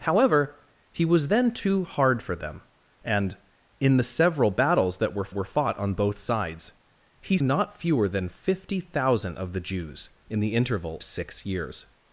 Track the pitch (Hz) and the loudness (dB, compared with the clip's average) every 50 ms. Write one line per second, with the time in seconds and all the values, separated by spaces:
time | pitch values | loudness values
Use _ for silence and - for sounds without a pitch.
0 | - 165 160 202 269 233 160 147 143 139 - - _ _ _ _ _ _ _ - | 0 2 4 4 4 6 4 4 2 2 -4 -18 _ _ _ _ _ _ _ -2
1 | 165 165 170 165 143 143 202 240 254 240 240 - - 196 196 196 180 - - - | 2 4 4 2 4 2 2 2 2 2 0 0 -2 0 0 0 -2 -4 0 2
2 | 139 131 127 117 - - 90 82 78 76 80 - - _ _ _ _ _ _ _ | 2 4 2 0 -2 -6 -6 -6 -6 -10 -10 -12 -18 _ _ _ _ _ _ _
3 | - - 107 101 98 92 82 - _ _ _ _ _ _ _ _ 135 135 135 127 | -6 -2 0 0 0 -2 -4 -10 _ _ _ _ _ _ _ _ 2 4 4 4
4 | 120 - - - 165 180 165 147 123 107 95 120 131 151 175 151 95 90 - - | 2 0 2 2 2 2 4 4 2 2 4 2 2 2 4 2 2 0 0 -2
5 | 110 95 85 101 95 - - 98 95 - - 156 143 117 104 - 101 98 95 87 | -2 -2 -2 -4 -6 -4 -4 -6 -6 -2 -2 0 0 0 -2 -2 -2 -2 0 0
6 | 104 104 104 - - - 120 110 95 80 82 82 - - _ _ _ _ _ _ | 0 0 0 -2 -2 -2 -2 -2 -2 -4 -6 -10 -14 -16 _ _ _ _ _ _
7 | _ _ _ _ - - 190 180 143 127 135 170 202 - - - - 170 156 120 | _ _ _ _ -2 0 0 2 2 2 2 0 0 -4 -6 -8 -2 0 2 2
8 | 104 92 95 95 90 90 - - - - 190 190 - - 196 185 170 - - 143 | 2 2 0 -2 -4 -4 -8 -4 -2 -2 -2 -2 -4 -6 -6 -6 -6 -4 -4 0
9 | 131 131 123 107 - 90 80 - 92 90 90 95 85 - 95 92 82 76 69 - | 2 2 2 2 0 -4 -4 -6 -6 -4 -4 -6 -4 -4 -4 -4 -6 -6 -8 -10
10 | - - _ _ _ - 113 107 104 107 110 117 123 - 120 92 82 82 80 - | -12 -12 _ _ _ -6 -2 -2 0 0 2 0 2 2 -2 -4 -4 -6 -6 -6
11 | - - - - 82 - - - - 101 95 90 78 64 - - - _ _ _ | -4 -4 -4 -4 -6 -6 -10 -8 -6 -4 -4 -4 -4 -6 -10 -12 -14 _ _ _
12 | _ _ | _ _